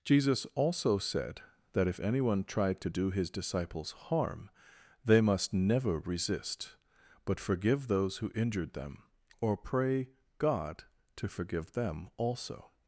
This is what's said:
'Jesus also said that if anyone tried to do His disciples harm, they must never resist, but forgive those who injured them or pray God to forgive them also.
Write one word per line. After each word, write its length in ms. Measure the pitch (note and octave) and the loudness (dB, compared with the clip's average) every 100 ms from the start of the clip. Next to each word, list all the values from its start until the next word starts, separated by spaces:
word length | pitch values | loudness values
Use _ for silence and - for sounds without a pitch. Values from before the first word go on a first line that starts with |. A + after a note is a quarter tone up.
'Jesus 420 | - C#3+ C#3 B2+ - | 6 6 6 0 -2
also 420 | - D3+ F3 B2+ G2+ | -2 -2 0 2 2
said 440 | - - A#1+ - - _ _ | 0 -2 -4 -10 -18 _ _
that 140 | - F2+ | 0 2
if 120 | F2 | 0
anyone 440 | G2 C3 B2 G2+ | -2 0 2 0
tried 380 | F#2+ - G2 F#2+ | 0 0 0 0
to 80 | F#2 | -2
do 240 | F2+ F#2+ | 0 0
His 180 | G2 E2+ | 0 -2
disciples 600 | - - F#2 F2 D#2+ D#2 | -4 -4 -4 -4 -6 -10
harm, 580 | - - E3 C3 - G2+ _ - - - _ | -12 -4 -2 -2 -6 -14 _ -20 -20 -20 _
they 180 | A2 A2 | 6 6
must 320 | A2 F#2+ - | 8 2 2
never 460 | F#2+ F#2+ B2 B2+ D#2+ | 2 2 2 0 -2
resist, 760 | E2+ F2 - F#2 - - - - _ _ _ - | -2 -4 -2 -4 -4 -10 -12 -16 _ _ _ -10
but 140 | - F#2+ | -4 -4
forgive 480 | - F2+ G2+ C#3+ B2+ | 0 0 2 0 2
those 300 | G2 G2 - | 2 2 -2
who 140 | A2 | -6
injured 400 | A2 A#2 G2+ D#2+ | -2 -2 -2 -4
them 360 | - C#2 C2+ _ _ _ _ | -6 -10 -12 _ _ _ _
or 140 | A2+ | -2
pray 540 | G2+ - C3 C3 C3+ B2+ _ _ _ | -2 -2 -2 0 0 -4 _ _ _
God 480 | D3+ A#2 D2+ - - _ _ | 0 2 -4 -10 -18 _ _
to 120 | - G2 | -8 -8
forgive 460 | - F2 E2+ E2 | -6 -4 -4 -4
them 360 | - A2+ D#2 F2 - | -4 -4 -4 -10 -4
also. 540 | A#2+ B2 - - - _ | -4 -4 -10 -12 -16 _